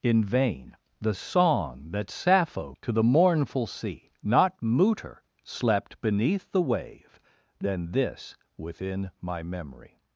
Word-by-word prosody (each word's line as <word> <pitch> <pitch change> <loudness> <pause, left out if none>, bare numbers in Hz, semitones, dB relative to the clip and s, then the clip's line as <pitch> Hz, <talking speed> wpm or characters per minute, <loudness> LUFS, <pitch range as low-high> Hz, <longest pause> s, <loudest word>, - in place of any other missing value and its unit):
In 115 -3 +4
vain: 115 - -1 0.2
the 110 0 0
song 90 - +1
that 105 -2 -4
Sappho 180 -2 +2
to 120 - -2
the 110 0 +2
mournful 145 -1 +4
sea, 105 - -8
Not 125 - +3
muter 170 - +1 0.2
slept 110 -2 -1
beneath 115 - 0
the 190 - +3
wave 175 - -4 0.4
Than 90 -3 -3
this - - -2 0.2
within 95 +4 -6
my 90 -1 -5
memory. 80 -7 -10
110 Hz, 125 wpm, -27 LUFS, 90-145 Hz, 0.4 s, In